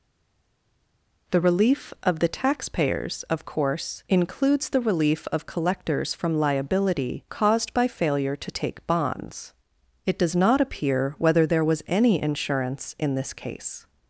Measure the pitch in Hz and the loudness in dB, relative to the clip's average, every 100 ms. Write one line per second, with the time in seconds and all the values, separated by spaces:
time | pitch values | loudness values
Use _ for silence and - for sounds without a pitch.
0 | _ _ _ _ _ _ _ _ _ _ | _ _ _ _ _ _ _ _ _ _
1 | _ _ _ 180 175 175 226 277 - - | _ _ _ 2 4 4 4 2 -2 -2
2 | - 160 165 - 269 302 - - 143 82 | -2 2 -2 0 -2 0 -4 -2 0 0
3 | 58 - - 160 - - 139 135 - - | -4 -8 -6 -6 -4 -2 0 -2 -6 -14
4 | _ 185 175 - 277 285 - 262 233 170 | _ 2 2 0 0 2 0 0 0 2
5 | 151 147 - 156 - - 165 190 - 139 | 2 0 -2 -6 -4 -2 -2 -2 -2 -2
6 | 139 - 165 156 147 139 139 185 196 165 | -4 -4 -2 0 2 0 0 0 0 0
7 | 123 - _ - 208 226 - - 247 - | -4 -6 _ 0 2 2 0 -2 -2 0
8 | 160 143 135 143 - - 131 - - 170 | 0 0 -2 -4 -8 -6 -6 -6 -2 -2
9 | 139 - - - - _ _ _ _ _ | 0 -4 -10 -14 -18 _ _ _ _ _
10 | - 180 170 175 190 269 269 - 139 131 | -6 0 2 4 4 4 0 -2 -2 0
11 | 135 151 165 160 160 165 156 160 - 185 | -2 2 2 4 4 2 2 0 0 2
12 | 240 196 151 147 - 135 127 139 - - | 4 4 0 -2 -2 -2 -2 -6 -10 -4
13 | 147 131 127 - - - - - _ _ | -2 0 -4 -8 -10 -10 -12 -14 _ _